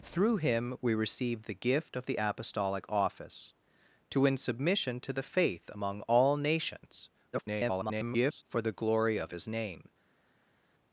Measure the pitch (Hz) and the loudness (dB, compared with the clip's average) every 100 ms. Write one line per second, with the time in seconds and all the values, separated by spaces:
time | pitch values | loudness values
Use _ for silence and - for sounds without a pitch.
0 | - 170 214 214 143 117 123 127 123 110 | -6 2 2 4 2 2 0 0 2 2
1 | 110 - 123 113 107 101 123 139 - 127 | 2 0 -2 -2 -6 -2 0 0 -2 -8
2 | - 123 107 104 110 110 98 98 - 104 | -4 -2 0 -2 -4 -2 0 -2 0 2
3 | 95 - 78 - - _ _ _ _ _ | 2 -2 -12 -12 -14 _ _ _ _ _
4 | _ 139 135 135 - 117 147 196 - 123 | _ 2 4 2 -2 0 0 0 -2 -4
5 | - 131 - - 156 87 - 104 101 101 | -4 -6 -2 2 2 0 -10 -4 -4 -4
6 | - 120 135 147 147 160 - - - - | 4 6 6 4 2 0 -2 -8 -16 -16
7 | - _ _ - - 107 117 95 110 107 | -18 _ _ -6 -4 -2 0 0 0 -2
8 | 117 117 131 - - 123 110 101 110 110 | 0 2 0 -2 -4 -2 -2 -2 0 2
9 | 113 107 80 87 - 113 107 80 - _ | 2 0 -4 -6 -4 -4 -6 -10 -18 _
10 | _ _ _ _ _ _ _ _ _ | _ _ _ _ _ _ _ _ _